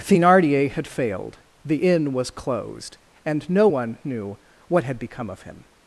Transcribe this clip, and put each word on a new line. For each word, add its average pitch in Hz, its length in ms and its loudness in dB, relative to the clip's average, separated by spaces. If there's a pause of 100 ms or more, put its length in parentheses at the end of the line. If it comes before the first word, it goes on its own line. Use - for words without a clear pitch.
Thénardier 170 680 4
had - 160 -8
failed, 110 500 -6 (260)
the 143 140 -2
inn 160 360 2
was 127 160 -4
closed, 110 680 -8 (280)
and 151 240 -4
no 208 180 4
one 120 380 0
knew 107 340 -6 (300)
what 170 160 0
had 123 160 -6
become 117 300 -10
of 92 120 -14
him. - 240 -20 (200)